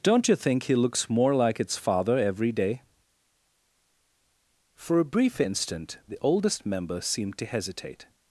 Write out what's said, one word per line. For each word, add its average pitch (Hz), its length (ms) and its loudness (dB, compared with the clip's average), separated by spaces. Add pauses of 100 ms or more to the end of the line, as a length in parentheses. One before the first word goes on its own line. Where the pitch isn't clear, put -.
"Don't 233 240 4
you 208 80 6
think 131 280 0
he 135 120 2
looks 120 340 0
more 123 260 4
like 117 240 2
its - 180 -4
father 98 400 2
every 107 340 0
day?" 110 300 -2 (1900)
For - 260 0
a 165 60 2
brief 240 340 0
instant 95 680 -4
the 104 140 -12
Oldest 190 440 0
Member 90 360 -4
seemed 98 360 -4
to 113 80 -6
hesitate. - 640 -8 (240)